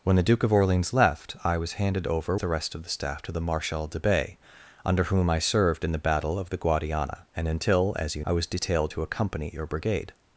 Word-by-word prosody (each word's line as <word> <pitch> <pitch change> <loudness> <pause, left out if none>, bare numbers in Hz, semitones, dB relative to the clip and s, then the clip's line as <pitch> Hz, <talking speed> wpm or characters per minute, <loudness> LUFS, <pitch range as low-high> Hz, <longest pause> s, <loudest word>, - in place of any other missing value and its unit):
When 95 0 +4
the 90 - +5
Duke 115 +5 +4
of 120 - +2
Orleans 95 -3 +4
left, - - +3
I 85 0 +1
was 85 +1 -4
handed 95 -3 -1
over 80 +2 -1
the 90 - -2
rest 80 -1 -2
of 80 - -11
the 85 - -14
staff - - -4
to - - -9
the 85 - -3
Marshal 80 -1 -2
de - - -7
Bay, - - +1 0.5
under 90 -1 +2
whom 90 -1 +2
I 80 - +3
served 85 -1 +3
in 85 - -1
the 80 - -1
battle 80 +2 0
of 95 -2 -6
the 95 - -4
Guadiana, 75 -3 -1
and 80 0 -3
until, 90 +5 +2
as 80 -1 -2
you 75 0 -7
I - - 0
was 85 0 +1
detailed 85 -4 0
to 80 - -6
accompany 80 -3 -3
your 80 0 -6
brigade. 75 +1 -3
85 Hz, 235 wpm, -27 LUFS, 80-90 Hz, 0.5 s, the